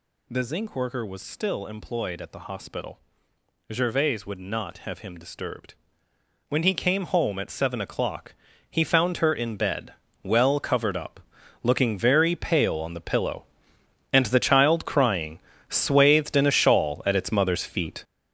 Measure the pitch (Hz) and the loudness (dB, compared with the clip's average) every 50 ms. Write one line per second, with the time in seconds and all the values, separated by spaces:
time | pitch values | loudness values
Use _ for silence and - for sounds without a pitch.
0 | _ _ _ _ _ _ 117 127 127 113 143 190 226 202 - 131 127 123 - 127 | _ _ _ _ _ _ -6 -4 -4 -4 -4 -6 -6 -6 -4 -4 -4 -4 -4 -6
1 | 113 101 95 95 - - - _ - 208 165 104 98 85 107 107 - - 120 117 | -6 -6 -8 -10 -12 -14 -8 _ -4 -4 -2 -4 -6 -8 -10 -12 -10 -6 -6 -4
2 | 110 92 87 85 87 - - 90 - - 98 92 - - - 92 - - - _ | -4 -4 -6 -8 -10 -12 -12 -16 -10 -10 -10 -10 -12 -10 -10 -10 -10 -10 -14 _
3 | _ _ _ _ _ _ _ _ _ _ _ _ _ _ 110 110 127 117 110 135 | _ _ _ _ _ _ _ _ _ _ _ _ _ _ -4 -2 -2 0 0 0
4 | 151 151 123 101 - 104 101 92 92 95 107 113 101 87 - - - 107 92 - | 0 0 -2 -4 -6 -10 -10 -8 -8 -6 -4 -4 -4 -6 -10 -10 -8 -8 -8 -8
5 | - 98 90 85 - - - - 95 85 85 - - - - _ _ _ _ _ | -10 -12 -12 -12 -14 -16 -10 -8 -8 -8 -8 -10 -16 -20 -20 _ _ _ _ _
6 | _ _ _ _ _ _ _ _ _ _ 143 160 165 190 185 - - 180 185 202 | _ _ _ _ _ _ _ _ _ _ -2 2 2 2 0 2 0 0 0 0
7 | 185 - - 175 143 110 98 95 98 - - - 139 127 127 117 101 - - - | -2 0 0 2 2 2 -2 -4 -6 -8 -2 -2 -2 -2 0 -4 -6 -6 -2 -2
8 | 127 107 82 78 _ - - _ _ _ _ _ _ _ - 165 160 - - 165 | -2 -2 -2 -6 _ -16 -20 _ _ _ _ _ _ _ -2 -2 0 2 2 2
9 | 170 180 175 - 165 156 156 - 120 117 110 98 107 95 82 82 - - - _ | 2 0 0 0 0 0 0 0 -4 -4 -2 -2 0 0 0 -2 -6 -12 -20 _
10 | _ _ _ _ _ 95 107 117 127 135 143 143 - - 135 117 117 104 90 87 | _ _ _ _ _ 2 4 4 4 4 2 0 0 0 0 0 0 0 -2 -2
11 | 78 - _ - - _ _ - - - _ _ - 117 127 - 131 117 107 92 | -6 -8 _ -18 -20 _ _ -20 -20 -20 _ _ 0 0 4 4 2 2 2 2
12 | 104 120 135 156 160 165 175 - - - 170 151 120 98 82 78 80 82 85 82 | 2 4 4 4 4 2 0 -4 -2 0 2 2 4 2 0 -2 -4 -4 -6 -8
13 | - - - 120 95 80 78 85 - _ _ _ _ _ _ _ _ _ _ _ | -4 -2 0 0 0 0 -4 -6 -12 _ _ _ _ _ _ _ _ _ _ _
14 | _ _ - 135 127 107 117 123 - - 151 135 139 147 165 165 - - - 151 | _ _ 2 2 2 4 2 2 4 4 4 4 6 4 2 0 -2 -2 2 2
15 | 135 117 101 87 78 78 78 - _ _ _ _ _ _ - - - - 139 139 | 2 2 2 -2 -4 -8 -10 -14 _ _ _ _ _ _ -4 -2 0 4 6 6
16 | 139 143 151 156 147 - - 143 143 143 - - - 139 120 98 80 73 73 - | 6 8 6 4 2 2 0 2 2 4 2 4 4 6 6 4 4 0 -4 -2
17 | - 98 98 98 - - 107 104 95 90 90 - - - - 95 82 80 - - | -2 0 0 0 0 0 0 2 2 2 0 -2 -4 -6 -6 -6 -6 -6 -8 -12
18 | - _ _ _ _ _ | -18 _ _ _ _ _